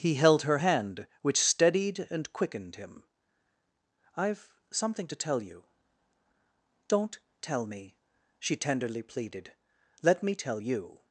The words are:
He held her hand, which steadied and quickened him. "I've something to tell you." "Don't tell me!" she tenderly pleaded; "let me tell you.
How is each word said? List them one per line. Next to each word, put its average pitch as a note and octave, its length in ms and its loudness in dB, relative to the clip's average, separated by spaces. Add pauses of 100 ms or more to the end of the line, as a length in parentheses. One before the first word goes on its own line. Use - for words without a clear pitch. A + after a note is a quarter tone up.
He E3 140 2
held D#3 260 8
her C#3+ 160 2
hand, A#2 520 0 (160)
which C#3+ 180 2
steadied F#3+ 680 2
and D#3+ 220 -6
quickened G2+ 460 -6
him. G2 260 -16 (1120)
"I've G3+ 340 -4 (220)
something A3 380 -4
to D3 80 -8
tell C3+ 260 -2
you." F#2 220 -16 (1200)
"Don't G#3 320 -2 (220)
tell B2 260 -4
me!" G2 300 -14 (420)
she - 160 -4
tenderly B2 480 -4
pleaded; G#2 480 -10 (500)
"let F3 220 4
me G3 140 -2
tell A2 260 -6
you. G#2+ 380 -4 (120)